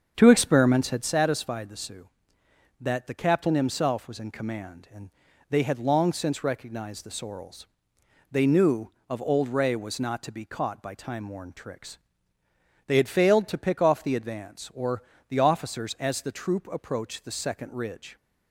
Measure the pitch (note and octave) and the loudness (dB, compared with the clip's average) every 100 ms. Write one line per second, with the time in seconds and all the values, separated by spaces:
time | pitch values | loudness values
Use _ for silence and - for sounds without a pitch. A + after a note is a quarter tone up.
0 | _ - A3+ A3+ - C#3+ B2+ B2+ - B2 | _ 8 10 10 6 6 6 4 0 -6
1 | - D#3+ D#3 D3 - A2+ G#2 G2+ - F#2+ | -2 0 0 0 -6 -10 -10 -14 -14 -14
2 | F2 _ _ _ _ _ _ _ B2+ B2 | -20 _ _ _ _ _ _ _ -4 -4
3 | - A#2+ E3+ E3+ E3+ D3+ C3 - D3+ A#2+ | -6 -4 0 2 2 2 0 0 -2 -2
4 | - A2+ A2 - A2 A2 F#2+ F2 - G#2 | -8 -12 -12 -8 -8 -8 -12 -16 -20 -18
5 | G2 _ _ _ _ C#3+ C3+ B2+ B2+ D3+ | -18 _ _ _ _ -2 0 -2 2 2
6 | F3 - D#3+ C#3 C#3+ B2 A#2+ A2+ G#2+ G2+ | 2 0 -4 -2 -4 -6 -8 -10 -10 -14
7 | A2 - A2+ F#2+ F2+ - - _ _ _ | -14 -12 -10 -12 -14 -18 -20 _ _ _
8 | _ _ _ C3+ C3+ D#3+ F3+ A#2 A2 _ | _ _ _ 2 4 6 4 2 -6 _
9 | _ A#2+ - C#3+ C3 C3+ C3+ A#2+ G#2 - | _ -6 0 0 2 0 0 -2 -6 -6
10 | B2 A#2 - A2 G#2+ - B2+ G2+ G2 G2 | -6 -6 -10 -14 -14 -6 -6 -6 -14 -12
11 | - A#2 G2+ G2 F2+ - G#2 F#2 - - | -10 -8 -8 -12 -14 -16 -16 -16 -20 -20
12 | _ _ _ _ _ _ _ _ - C3+ | _ _ _ _ _ _ _ _ 2 2
13 | C3 - F3+ G#3+ G3 E3+ F#3+ F3 E3 D3+ | 4 4 6 4 2 -4 -4 2 2 2
14 | C#3+ B2 A2 A2 G2+ - - C3 B2 B2 | -2 -4 -4 -10 -12 -16 -16 -6 -4 -4
15 | _ _ _ C3 C#3 E3 C#3 - A2+ - | _ _ _ 2 4 2 -4 -8 -10 -6
16 | C3+ C3 C#3 - - F#3 - - - B2 | -4 -4 -8 -6 -2 -2 -4 -12 -6 -6
17 | A2 - - - C#3 A2+ A#2+ B2 A2+ F#2+ | -6 -12 -12 -8 -6 -8 -10 -8 -8 -10
18 | - - _ _ _ | -18 -20 _ _ _